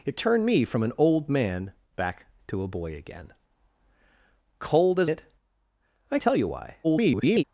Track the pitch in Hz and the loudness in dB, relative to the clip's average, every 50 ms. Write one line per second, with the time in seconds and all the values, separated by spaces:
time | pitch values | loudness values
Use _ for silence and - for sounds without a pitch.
0 | _ 143 135 - - 226 233 233 214 240 240 156 113 - - 117 110 120 - - | _ -6 -6 -2 0 2 2 2 2 2 2 2 2 2 0 -2 -2 -2 2 2
1 | 151 165 160 160 147 143 139 139 120 98 90 90 95 95 - _ _ _ _ - | 4 4 4 2 0 0 0 0 0 0 -2 -4 -8 -10 -14 _ _ _ _ -4
2 | 90 90 90 - - _ _ _ _ - - 95 95 92 92 90 85 82 78 73 | -4 -4 -4 -8 -20 _ _ _ _ -8 -6 -6 -6 -6 -6 -8 -8 -8 -10 -12
3 | 78 - - 85 85 - - _ _ _ _ _ _ _ _ _ _ _ _ _ | -14 -16 -18 -18 -18 -20 -20 _ _ _ _ _ _ _ _ _ _ _ _ _
4 | _ _ _ _ _ _ _ _ _ _ _ _ - - 151 160 180 185 185 185 | _ _ _ _ _ _ _ _ _ _ _ _ -6 0 2 4 4 4 2 0
5 | 180 160 156 - - _ _ _ _ _ _ _ _ _ _ _ _ _ _ _ | 0 -2 -2 -6 -10 _ _ _ _ _ _ _ _ _ _ _ _ _ _ _
6 | _ _ 269 285 - 233 - 180 110 82 69 65 57 - - _ - 165 160 220 | _ _ -6 0 0 2 2 2 0 -2 -4 -8 -12 -16 -20 _ 0 0 2 4
7 | 233 175 120 98 117 151 220 214 - _ | 4 2 2 2 2 2 2 2 2 _